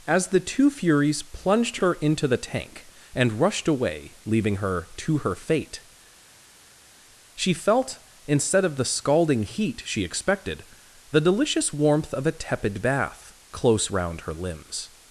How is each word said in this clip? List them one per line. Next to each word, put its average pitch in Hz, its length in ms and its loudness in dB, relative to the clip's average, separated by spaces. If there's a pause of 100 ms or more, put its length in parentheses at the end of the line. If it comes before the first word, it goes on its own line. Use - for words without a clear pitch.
As 180 200 2
the 185 120 2
two 269 300 2
furies 151 520 2
plunged - 560 0
her 180 180 2
into 151 320 0
the 139 100 4
tank, - 500 -8 (260)
and 120 200 2
rushed 151 340 0
away, 90 580 -2
leaving 107 320 2
her 95 300 -2 (100)
to 156 220 -2
her 98 160 -2
fate, - 480 -4 (1500)
she 180 200 0
felt, 247 460 0 (260)
instead 151 380 2
of 160 120 -2
the 131 80 -2
scalding 147 580 2
heat 160 440 -4
she 104 180 -2
expected, 90 600 -4 (480)
the 151 80 4
delicious 208 540 0
warmth 147 420 0
of 131 120 -4
a 160 60 2
tepid 104 520 -6
bath 127 520 -4 (180)
close - 380 2
round 87 320 -4
her 80 120 -8
limbs. 80 560 -10 (200)